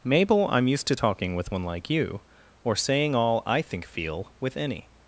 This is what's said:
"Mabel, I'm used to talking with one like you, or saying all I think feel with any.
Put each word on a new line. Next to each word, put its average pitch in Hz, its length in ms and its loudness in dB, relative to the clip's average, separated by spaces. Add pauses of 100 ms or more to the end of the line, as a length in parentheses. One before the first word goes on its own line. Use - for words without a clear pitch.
"Mabel, 196 460 4
I'm 123 180 4
used 139 200 0
to 139 80 2
talking 95 420 0
with 87 160 -4
one 92 120 -4
like 87 260 -6
you, 147 320 -2 (420)
or 113 120 0
saying 143 400 0
all 117 300 2
I 123 160 0
think 90 240 -8
feel 80 540 -8
with 131 180 -4
any. 139 320 -6 (180)